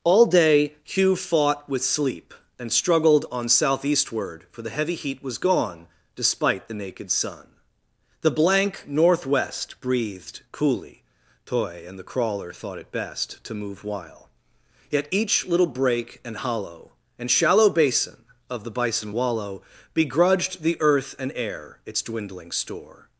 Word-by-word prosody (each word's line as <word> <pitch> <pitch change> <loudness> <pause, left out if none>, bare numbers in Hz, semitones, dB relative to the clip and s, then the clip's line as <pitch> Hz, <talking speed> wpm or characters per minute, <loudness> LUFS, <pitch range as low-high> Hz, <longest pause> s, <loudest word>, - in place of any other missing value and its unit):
All 195 +7 +7
day 150 -6 +5
Hugh 190 +3 +2
fought 150 -5 0
with 130 -2 -2
sleep 135 0 -1 0.2
and 120 -3 -5
struggled 160 -3 +4
on 120 -1 -4
Southeastward; 135 - +2
for 115 - -13
the 115 - -7
heavy 155 +7 -2
heat 135 -4 -6
was 130 -3 -5
gone 100 - 0 0.3
Despite 95 - +1
the - - -7
naked 100 -3 -7
sun. - - -1 0.7
The 160 - +3
blank 195 +5 +2
Northwest 155 -2 +1
Breathed 115 -8 -4
coolly; 60 - -2 0.4
toy 90 -9 -4
and 95 +1 -13
the - - -12
crawler 105 -8 -4
thought - - -9
it - - -15
best - - -5
To - - -9
move 105 -1 -9
while 100 -4 -9 0.6
yet 145 0 0
each 205 +2 +2
little 180 0 +3
break 125 -4 -2
and 115 -3 -9
hollow 105 -8 -6 0.3
And 120 0 -4
shallow 215 +10 +6
basin 150 -6 +2 0.3
of 120 -3 -6
the 120 - -7
bison 115 -3 -2
wallow 110 -5 -3 0.3
Begrudged 175 +4 +2
the 165 +1 +1
earth 140 -3 +2
and 130 0 -5
air 115 -4 -6
its - - -2
dwindling 100 -7 -9
store. - - -6
130 Hz, 145 wpm, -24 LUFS, 110-160 Hz, 0.7 s, All